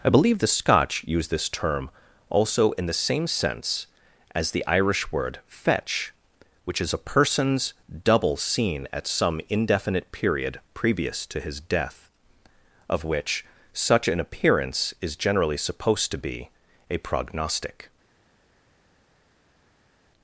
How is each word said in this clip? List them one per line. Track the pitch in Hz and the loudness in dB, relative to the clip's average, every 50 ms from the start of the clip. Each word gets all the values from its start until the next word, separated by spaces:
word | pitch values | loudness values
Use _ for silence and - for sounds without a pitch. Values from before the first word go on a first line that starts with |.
| - | 6
I | 139 | 10
believe | 131 - 180 233 233 202 | 8 10 8 8 4 4
the | - | 2
Scotch | - - - - - 120 85 67 - - - - | 0 0 0 4 6 6 6 6 2 -4 -8 -4
use | - 82 82 78 | -2 -2 -2 0
this | - 80 76 - | 0 -2 -2 -2
term | - - - - 82 73 69 67 65 _ - _ _ _ _ _ _ | -4 -4 -2 -2 -2 0 -2 -4 -8 _ -20 _ _ _ _ _ _
also | - 98 110 - - - 110 107 | 2 2 2 2 2 4 4 4
in | - - 90 | 2 0 -2
the | 82 85 | -2 -2
same | - - - 131 147 165 | -2 -2 -2 -2 -2 -2
sense | 160 - - - 73 57 57 - - - - - _ _ _ _ _ _ _ _ _ - | -2 -2 -2 -2 -2 -2 -4 -6 -6 -6 -6 -6 _ _ _ _ _ _ _ _ _ -4
as | 82 82 - | -4 -4 -2
the | - 85 - | -2 -2 0
Irish | - 85 95 98 98 98 - - - | 2 2 2 2 2 0 -2 -4 -4
word | - 71 65 64 - - _ | -4 -4 -4 -4 -8 -12 _
fetch; | _ - - - - 131 - - - - - - - _ _ _ _ _ _ - _ _ _ _ | _ -20 -4 0 0 0 0 -2 -6 -6 -6 -6 -8 _ _ _ _ _ _ -20 _ _ _ _
which | - 90 - | -6 -4 -4
is | 92 78 | -2 -2
a | - - - | -4 -6 -6
person's | - - 139 143 - - - 135 135 135 131 - - - _ _ - 80 80 - | 2 4 4 4 4 2 0 2 2 0 0 -2 -6 -8 _ _ -16 -16 0 4
double | 110 110 113 - 80 71 | 4 4 6 4 0 0
seen | - - - - - 117 98 78 69 67 - | -2 -4 -4 -2 0 0 -2 -2 -4 -8 -8
at | - 71 - | -8 -8 -6
some | - - - 107 87 80 78 - | -6 -2 0 0 0 0 -2 -4
indefinite | - - 107 113 107 107 95 - - 95 90 - _ | -2 -2 -2 2 2 0 0 2 -2 -2 -2 -4 _
period | - - - 98 78 69 65 65 64 - _ _ _ | -10 -2 0 0 0 0 -4 -6 -8 -10 _ _ _
previous | - - 117 110 87 78 62 - - - | -2 0 0 0 0 -2 -4 -6 -8 -10
to | - - - | -8 -8 -8
his | - 85 69 69 | -6 -6 -10 -10
death, | - _ 92 82 69 67 - - - _ _ _ _ _ _ _ _ - _ _ _ _ _ _ _ - | -6 _ -2 -2 -2 -4 -10 -18 -20 _ _ _ _ _ _ _ _ -20 _ _ _ _ _ _ _ -4
of | - 82 78 | -4 -2 0
which | 80 78 73 - - - - - - - - - _ _ | -2 -2 -2 -2 -2 -6 -6 -6 -12 -20 -20 -20 _ _
such | - - - 117 117 - | -6 0 2 2 2 2
an | - 82 87 | 0 -2 -2
appearance | 82 _ - - - 165 117 76 67 65 65 - - - - _ | -4 _ -6 0 2 2 2 2 0 -4 -4 -6 -6 -6 -6 _
is | 95 82 76 | -8 -8 -6
generally | - - 101 101 98 85 76 76 | -2 -2 0 2 2 2 0 -2
supposed | 71 - - - _ - 113 107 101 - - | -4 -4 -6 -8 _ 0 0 2 2 0 -4
to | - | -4
be | - - 71 62 60 - - _ _ _ _ _ _ _ _ | -6 -6 -8 -8 -8 -12 -16 _ _ _ _ _ _ _ _
a | 85 | -6
prognostic. | 85 - - - 64 65 - - 78 78 80 - - - - - _ - - _ _ _ _ _ _ _ _ _ _ _ _ _ _ _ _ _ _ _ _ _ _ _ _ _ _ _ _ _ _ _ _ _ _ _ _ _ _ _ _ _ _ _ _ _ _ | -6 -4 -4 -4 -4 -4 -4 -6 -6 -4 -4 -4 -6 -6 -10 -12 _ -20 -20 _ _ _ _ _ _ _ _ _ _ _ _ _ _ _ _ _ _ _ _ _ _ _ _ _ _ _ _ _ _ _ _ _ _ _ _ _ _ _ _ _ _ _ _ _ _